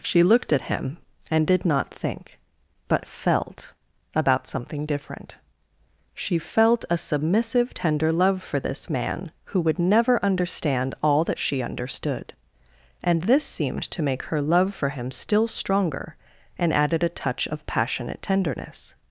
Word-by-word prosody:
She 170 -1 +4
looked 225 +5 +4
at 145 - +3
him 135 +5 -4 0.3
and 160 -1 +3
did 185 +3 +2
not 145 -5 +1
think, - - -7 0.5
but - - +1
felt, - - -2 0.4
about - - +2
something 145 +4 -4
different. 145 -1 -6 0.8
She 175 - -1
felt 225 +7 +3
a 170 - +2
submissive 225 - +1
tender 160 -1 +1
love 185 +3 +2
for - - -2
this - - -3
man - - -3
who 190 - 0
would 160 -1 0
never 230 +7 +4
understand 170 -9 0
all 150 +1 +4
that - - -2
she 135 -2 0
understood, 125 +1 -4 0.7
and 170 -2 +2
this 260 +9 +4
seemed 150 - -1
to - - -2
make 135 -3 -1
her 155 -2 -2
love 175 +6 +3
for 140 -8 -2
him 130 -3 -6
still 215 - +2
stronger 195 -9 -1 0.4
and 170 -2 +1
added 155 +3 +2
a 170 - +3
touch 135 -6 -3
of 150 0 -7
passionate 120 +2 -2
tenderness. 190 -8 -3
165 Hz, 150 wpm, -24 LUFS, 145-190 Hz, 0.8 s, She